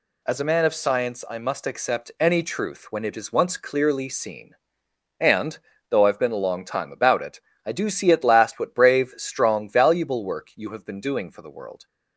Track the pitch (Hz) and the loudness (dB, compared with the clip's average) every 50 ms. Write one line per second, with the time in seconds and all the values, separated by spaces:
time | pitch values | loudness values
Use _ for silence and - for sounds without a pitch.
0 | _ _ _ _ _ - 127 131 143 151 160 165 165 156 156 - - 139 131 123 | _ _ _ _ _ -6 -4 -2 -2 0 0 2 2 0 0 -2 -2 0 0 0
1 | 123 123 123 - - - 113 113 117 127 139 - - 139 127 - - - 123 120 | -2 -4 -6 -10 -12 -10 -10 -6 -4 -4 -6 -4 -6 -8 -6 -6 -4 -4 -4 -4
2 | - - - _ 151 170 175 170 170 - - - 113 82 73 - - - - 107 | -4 -12 -4 _ 2 2 2 0 -2 -4 -6 -6 -6 -6 -6 -12 -14 -8 -8 -6
3 | 113 107 - 113 104 - - 131 175 180 - - - - - 147 147 151 143 135 | -6 -6 -6 -8 -12 0 0 2 2 2 -2 -10 -10 -6 -2 0 0 0 0 -2
4 | 131 135 - - - 104 78 60 - - _ _ _ _ _ _ _ _ _ _ | -6 -8 -10 -10 -10 -12 -14 -14 -20 -20 _ _ _ _ _ _ _ _ _ _
5 | _ _ _ _ - 147 107 92 110 156 - - _ _ _ _ _ _ 117 107 | _ _ _ _ 2 2 2 2 0 -4 -6 -10 _ _ _ _ _ _ 4 4
6 | 101 101 101 - 127 117 113 101 98 92 90 92 90 - - 95 82 71 71 _ | 4 4 4 0 -2 -2 -2 -2 -2 -2 -2 -4 -8 -6 -6 -6 -6 -6 -4 _
7 | 117 127 117 85 71 76 - - _ _ _ _ _ 107 117 170 208 214 185 - | 2 4 4 2 -2 -8 -14 -18 _ _ _ _ _ -8 -6 -4 -4 -4 -4 0
8 | 202 180 165 160 - 120 113 113 113 113 - - 117 - _ - 123 127 131 131 | 4 4 4 4 4 6 6 6 6 4 0 -8 -8 -6 _ 6 6 6 6 4
9 | 131 127 - - - - - - 127 110 107 104 107 101 - 120 127 151 170 180 | 0 -2 -8 -14 -14 -10 -2 2 2 2 2 0 -4 0 2 4 4 4 4 2
10 | 165 135 131 117 101 95 82 78 _ _ _ - 107 104 107 107 _ - 98 98 | -2 -4 -4 -4 -4 -4 -6 -6 _ _ _ -12 -12 -10 -10 -10 _ -12 -12 -8
11 | 104 139 139 120 95 82 _ - 80 78 69 71 64 57 - _ - _ _ _ | -6 -4 -4 -4 -6 -8 _ -18 -18 -16 -16 -14 -16 -16 -16 _ -20 _ _ _
12 | _ _ _ | _ _ _